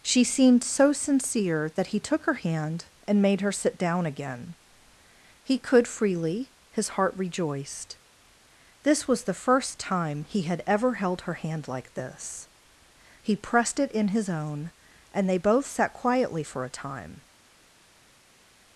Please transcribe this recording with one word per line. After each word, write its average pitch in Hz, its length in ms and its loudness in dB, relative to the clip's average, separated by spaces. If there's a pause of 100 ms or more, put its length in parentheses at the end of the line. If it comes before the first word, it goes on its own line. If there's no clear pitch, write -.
She - 220 4
seemed 247 400 6
so 285 300 4
sincere 190 800 0
that 185 120 0
he 214 120 -2
took 311 240 -2
her 302 120 0
hand 165 500 -4 (220)
and 208 140 4
made 196 200 4
her 202 100 0
sit - 260 -2
down 175 280 0
again. 143 500 -8 (880)
He 262 160 0
could 240 280 4
freely; 185 640 -2 (200)
his - 180 -4
heart 190 260 0
rejoiced. 165 800 -6 (880)
This 294 240 2
was 247 180 0
the 190 80 -2
first - 460 0
time 156 460 -4
he 202 180 -2
had 170 220 -2
ever 214 300 2
held 185 260 -4
her 170 140 -6
hand 156 320 -6
like 131 260 -8
this. - 540 -12 (760)
He 214 140 0
pressed - 440 0
it 277 120 0
in 214 180 0
his 196 200 0
own 151 420 -6 (420)
and 196 160 0
they 185 80 2
both 214 300 2
sat - 260 -2
quietly 247 480 0
for 135 220 -6
a 127 60 -8
time. 131 520 -12 (1500)